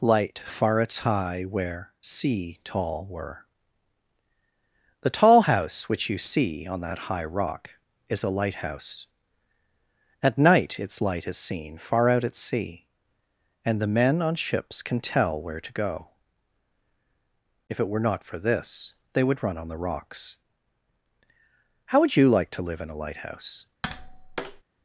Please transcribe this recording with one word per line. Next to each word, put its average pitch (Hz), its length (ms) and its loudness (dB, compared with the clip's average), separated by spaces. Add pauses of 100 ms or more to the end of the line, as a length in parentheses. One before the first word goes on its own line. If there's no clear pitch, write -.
light 110 400 2
far 110 400 0
its - 180 0
high 92 440 -2
where 90 480 -6 (100)
sea 95 640 -2
tall 85 440 -4
were 78 380 -12 (1600)
The - 100 2
tall 226 320 10
house 98 480 0
which - 200 -2
you 98 100 -2
see 85 500 -2
on 92 140 -6
that 87 280 -8
high 87 140 -2
rock 82 460 -4 (380)
is 110 140 0
a 104 60 0
lighthouse. 95 800 -4 (1120)
At 135 160 2
night 151 400 6
its - 220 -6
light 90 260 -2
is 92 100 -6
seen 80 420 -6
far 120 300 2
out 123 160 2
at 117 120 -4
sea, 90 500 -2 (760)
and 110 180 0
the 104 100 0
men 135 300 4
on 160 120 -2
ships - 480 -4
can 120 180 -4
tell 85 400 0
where 80 200 -8
to - 120 -16
go. 82 360 -6 (1600)
If - 100 -6
it 104 100 0
were 110 180 0
not 101 180 0
for 87 140 -12
this, - 560 -2 (180)
they 131 100 2
would 135 200 0
run 90 160 -4
on 82 100 -10
the 80 80 -8
rocks. 82 600 -6 (1500)
How 277 140 4
would 320 160 2
you 135 120 8
like 98 220 4
to 90 160 -8
live 82 140 -6
in 78 100 -10
a 76 60 -10
lighthouse? - 720 -8 (1160)